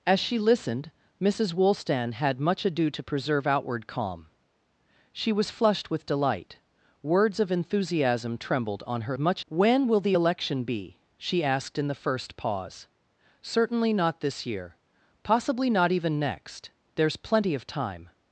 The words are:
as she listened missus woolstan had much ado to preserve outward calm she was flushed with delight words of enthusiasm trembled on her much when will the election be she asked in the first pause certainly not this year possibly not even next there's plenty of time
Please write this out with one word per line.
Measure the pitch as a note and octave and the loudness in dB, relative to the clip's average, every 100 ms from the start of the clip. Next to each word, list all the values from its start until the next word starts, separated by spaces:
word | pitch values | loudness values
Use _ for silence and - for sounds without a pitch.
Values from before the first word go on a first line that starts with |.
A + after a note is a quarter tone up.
as | - G3 | 4 2
she | - A#3 | 2 0
listened | G#3+ A#3+ - A#2 C#3+ _ _ _ | 4 4 2 -4 -8 _ _ _
missus | F#3+ G3+ G#3 | 0 2 -2
woolstan | E3 F#3+ G3+ - C3+ A#2+ | 4 4 4 0 0 0
had | A2+ C#3+ B2+ | 0 0 2
much | D3+ F#3+ | 0 0
ado | G3 E3 D#3 | -2 0 -2
to | - | -2
preserve | - C#3+ B2+ D3 | -6 -4 0 0
outward | C#3 C#3 C3 A#2+ | 2 0 0 -6
calm | G#2 - G2+ F2 E2 _ _ _ _ _ _ _ _ | -6 -6 -4 -6 -14 _ _ _ _ _ _ _ _
she | - A3+ | -6 -2
was | G3+ G#3+ | 0 -2
flushed | - A3 G3+ - | 2 2 2 -4
with | D#3+ - | -6 -2
delight | C#3+ C#3 A2 - - _ _ _ _ | 0 2 0 -6 -20 _ _ _ _
words | C#3+ F3+ A3 G3 | 0 2 2 2
of | F#3+ | 0
enthusiasm | F3+ E3+ G#3 F3+ E3+ C3 A#2+ A#2 A#2 | 0 0 0 0 2 2 2 -2 -6
trembled | - C#3 G#2+ G2+ - | -2 -2 -2 -6 -4
on | A#2+ | -6
her | A2 C3 | -4 0
much | D#3 F#3 - | 0 0 -4
when | D#3+ G#3 C4 B3+ | 2 4 4 2
will | G#3+ | 2
the | G3 | 2
election | F3+ E3+ F3+ - C3+ | 2 2 0 -4 -4
be | A#2+ A2+ F#2 _ _ _ | -2 -6 -8 _ _ _
she | - F3+ | -2 0
asked | C#3+ C3+ - - | 2 0 -2 -4
in | C#3+ | -4
the | C#3 | -4
first | D3+ B2+ - - | -4 -4 -6 -8
pause | A#2 G2 F#2 - - _ _ _ _ _ | -4 -4 -6 -16 -20 _ _ _ _ _
certainly | - A3+ A3+ A#3 A3+ | -4 0 0 2 2
not | G#3 E3 - | 2 0 0
this | C#3+ - B2+ | -4 -4 -6
year | G2+ F2 _ _ _ _ _ | -8 -8 _ _ _ _ _
possibly | - A#3 C4 B3 C4 | 0 2 2 0 2
not | G#3 F3 | 4 4
even | F#3 E3 D3 | 2 0 0
next | C#3+ F2+ - - - _ _ - | -2 -4 -12 -18 -20 _ _ 0
there's | D#3 - | 0 0
plenty | - A3 G3+ | 0 0 2
of | C#3 - | -4 -6
time | D3+ A2+ F2 F2+ _ _ | -6 -4 -6 -16 _ _